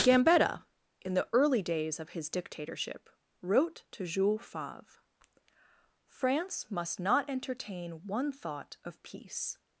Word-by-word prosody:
Gambetta 255 +7 +7 0.4
in 185 - -4
the 185 - +2
early 255 -1 +5
days 160 -3 -1
of 160 0 -8
his 165 -3 -5
dictatorship 170 -3 -5 0.3
wrote 265 - +2
to 190 - -6
Jules 195 +5 +2
Favre: - - -10 1.1
"France 290 - -1
must 175 -2 -2
not 210 +11 +3
entertain 205 -10 -6
one 250 +9 -1
thought 150 - -8
of - - -11
peace." - - -6
200 Hz, 120 wpm, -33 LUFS, 170-260 Hz, 1.1 s, Gambetta